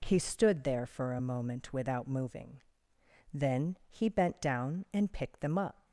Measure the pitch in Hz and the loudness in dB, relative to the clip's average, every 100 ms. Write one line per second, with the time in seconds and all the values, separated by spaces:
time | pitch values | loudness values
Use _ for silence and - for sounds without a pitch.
0 | - 185 - - 220 165 135 123 123 - | 4 2 2 4 4 4 0 -2 -2 -4
1 | 127 123 127 123 120 123 - 135 127 123 | -2 -2 -2 -2 -4 -6 -6 -4 -2 -2
2 | 120 135 127 - 117 139 _ _ _ _ | -2 -2 -2 -8 -14 -18 _ _ _ _
3 | _ - - 143 139 127 160 185 - - | _ -20 -12 0 2 2 0 -4 -14 -2
4 | 220 202 175 - 151 123 127 175 - 202 | 2 4 2 2 0 0 -2 -4 -2 0
5 | 202 - 131 - 147 175 190 - _ | 0 0 -6 -4 -2 0 -2 -8 _